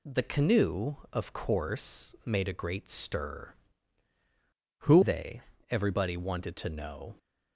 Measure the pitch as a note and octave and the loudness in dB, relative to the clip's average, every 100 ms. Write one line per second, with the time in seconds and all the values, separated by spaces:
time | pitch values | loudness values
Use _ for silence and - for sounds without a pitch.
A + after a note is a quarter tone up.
0 | D3 B2+ - C#3+ D3+ A#3 F#2+ E2+ B2 C#3+ | -2 -4 -2 0 4 4 4 0 -4 -6
1 | - A#2+ - - - G2 D#2 G#2+ - - | -6 -6 -6 -6 0 0 0 -4 -2 -4
2 | - - - G#2 F#2+ F2+ E2+ F#2+ - - | -6 -12 -2 -2 -2 -4 -4 -6 -2 0
3 | - D#2 D2 C#2+ - - _ _ _ _ | 0 -2 -4 -8 -14 -20 _ _ _ _
4 | _ _ _ _ _ _ _ _ - D#3+ | _ _ _ _ _ _ _ _ 8 8
5 | G3 D#2+ D#2 A#2 - _ _ A2 G2+ G2 | 8 0 -6 -12 -18 _ _ -2 0 0
6 | F#2 F2 F2+ F2+ F2 D#2+ F#2 D#2 D2+ D2 | 0 -2 -4 -4 -4 -6 -6 -6 -10 -10
7 | C#2 G#2+ _ _ _ | -14 -16 _ _ _